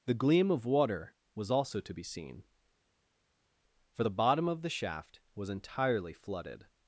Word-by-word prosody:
The 125 - +2
gleam 160 +10 +5
of 160 -10 +1
water 125 - +2 0.2
was 105 0 -5
also 130 -5 +1
to - - -10
be - - -11
seen, 65 -2 -11 1.5
for 115 - 0
the 115 - +3
bottom 145 - +3
of 170 -1 -3
the 170 - -3
shaft 80 - -6
was 100 -1 -7
entirely 100 - -1
flooded. - - -10
120 Hz, 155 wpm, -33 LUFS, 100-145 Hz, 1.5 s, gleam